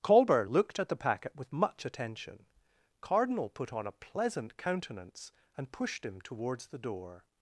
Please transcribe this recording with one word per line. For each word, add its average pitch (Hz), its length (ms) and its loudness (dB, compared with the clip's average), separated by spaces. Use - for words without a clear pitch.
Colbert 202 460 8
looked 165 320 2
at 185 100 -2
the - 80 0
packet - 380 -2
with 131 180 -12
much 165 320 0
attention; - 640 -8
cardinal 220 480 2
put - 240 -6
on 110 140 -4
a 101 60 -6
pleasant 190 640 -4
countenance 135 760 -6
and 139 160 -8
pushed - 340 -4
him 95 140 -8
towards 120 480 -6
the 147 100 -12
door. 92 460 -8